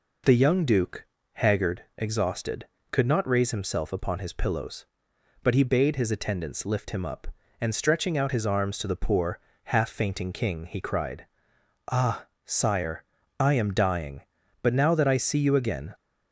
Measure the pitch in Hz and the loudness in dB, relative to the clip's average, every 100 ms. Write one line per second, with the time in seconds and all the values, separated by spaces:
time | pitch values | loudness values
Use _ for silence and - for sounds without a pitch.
0 | _ _ - 123 135 185 143 101 90 - | _ _ 4 6 4 2 4 2 2 -6
1 | - _ _ - 110 101 90 90 - - | -18 _ _ 0 2 4 0 -2 -12 -6
2 | 107 110 92 90 - - - _ _ - | -4 0 -2 -2 -6 -8 -10 _ _ 0
3 | 120 165 131 123 123 107 - 90 78 - | 2 0 2 0 2 -2 -2 -4 -2 -4
4 | - 85 92 - 110 80 62 - - _ | -4 -4 -6 0 0 0 -6 -12 -18 _
5 | _ _ _ _ 131 123 127 123 143 135 | _ _ _ _ 2 4 4 4 2 0
6 | 113 110 - 95 80 - 98 107 - 101 | -2 -2 -2 -4 -4 -6 -4 -4 -4 -6
7 | 85 67 - - _ _ 117 - - 160 | -4 -6 -10 -12 _ _ -4 0 0 0
8 | 185 156 135 120 107 101 98 - 98 92 | 0 -2 -2 -2 0 0 0 -4 -4 -2
9 | - 98 85 - _ _ - 113 113 - | 2 2 0 -6 _ _ -2 -2 -2 -4
10 | 104 92 92 - 110 82 80 95 - 90 | -4 -4 -8 -4 -4 -4 -8 -8 -4 -4
11 | 71 64 - _ _ _ _ _ - 127 | -4 -10 -16 _ _ _ _ _ -4 0
12 | 123 - - _ - - 117 98 80 80 | 0 -2 -12 _ -6 -2 0 0 -2 -6
13 | _ _ _ _ 135 139 104 95 95 87 | _ _ _ _ 2 2 2 2 2 0
14 | 73 69 _ _ _ _ 123 127 151 160 | -4 -10 _ _ _ _ 0 2 2 4
15 | 139 131 - 147 143 139 117 71 73 - | 4 2 2 2 4 2 2 -4 -8 -14
16 | _ _ _ | _ _ _